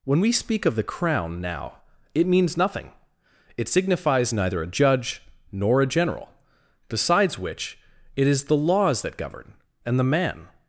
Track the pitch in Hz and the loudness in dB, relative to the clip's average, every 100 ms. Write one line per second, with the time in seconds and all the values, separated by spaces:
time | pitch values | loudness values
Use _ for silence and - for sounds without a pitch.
0 | - 147 214 233 - 220 156 110 - - | 2 2 2 0 -2 0 0 0 -4 -2
1 | 170 135 82 87 87 76 65 - _ _ | 0 0 -2 -6 -6 -6 -10 -14 _ _
2 | _ 151 180 185 175 160 196 - - - | _ 0 4 4 4 2 -2 -2 -12 -20
3 | _ _ _ _ _ - 113 185 185 180 | _ _ _ _ _ -8 0 0 0 0
4 | 151 131 123 110 92 90 82 - 139 131 | 2 2 0 0 0 -2 -4 2 2 2
5 | 120 - - - _ 98 101 131 135 160 | -2 -12 -16 -20 _ -4 0 2 2 0
6 | 170 67 - _ _ _ _ _ _ 110 | -2 -4 -12 _ _ _ _ _ _ -4
7 | - 175 196 - 87 - - - _ - | 2 2 2 -2 -8 -8 -12 -12 _ -20
8 | - - 135 139 - 151 156 196 190 123 | -10 0 2 2 2 0 2 2 2 0
9 | 78 - 73 - - - _ _ - 127 | -4 -8 -10 -10 -18 -20 _ _ -2 0
10 | 127 156 160 82 82 _ | 2 0 -2 -6 -16 _